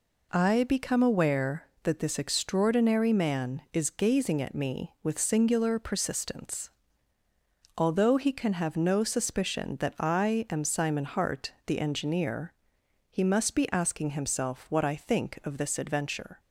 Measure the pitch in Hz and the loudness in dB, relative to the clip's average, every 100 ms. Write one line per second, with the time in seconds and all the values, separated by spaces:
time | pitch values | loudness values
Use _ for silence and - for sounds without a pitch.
0 | _ _ _ 175 185 233 247 262 - 247 | _ _ _ 2 4 4 2 0 2 4
1 | 247 196 156 139 135 151 - _ - 156 | 6 6 4 4 0 -4 -10 _ -2 -2
2 | 151 - 139 - - 190 214 240 226 220 | -2 -4 -2 -4 0 2 2 4 4 4
3 | 226 214 160 135 127 131 _ 165 151 - | 2 2 2 0 -2 -6 _ -2 -2 0
4 | 208 269 247 156 131 143 135 - - _ | 2 2 2 0 -2 -2 -4 -4 -8 _
5 | 156 160 - 220 226 233 226 226 - 196 | -4 -2 2 4 4 2 0 -2 -4 -4
6 | - 180 - - - - - _ _ _ | -2 -4 -8 -10 -10 -12 -12 _ _ _
7 | _ _ _ _ _ _ _ - 165 165 | _ _ _ _ _ _ _ 0 0 4
8 | 220 269 277 262 226 175 160 160 170 196 | 4 4 0 -2 -2 0 -2 0 2 2
9 | 220 247 - - 185 - 50 135 - - | 0 -2 -2 -2 -4 -4 -6 -4 -6 -2
10 | 160 175 214 226 220 156 147 - 160 147 | 0 2 2 0 -2 -4 -2 -2 0 0
11 | 139 - 175 - - _ - 156 151 147 | -2 -2 -2 -4 -10 _ -6 -2 -2 -2
12 | 147 175 143 113 165 _ _ _ _ _ | -2 -2 -2 -4 -10 _ _ _ _ _
13 | _ - 185 196 - - 277 185 170 - | _ 0 2 2 2 0 0 0 -2 -2
14 | 151 147 135 - 131 127 - 156 151 151 | -4 -2 -4 -2 -4 -6 -2 0 0 -4
15 | - 220 113 - 151 143 147 - 139 147 | -2 -2 -2 -8 -8 -4 -4 -4 -2 -2
16 | 143 - - - _ | -2 -8 -10 -18 _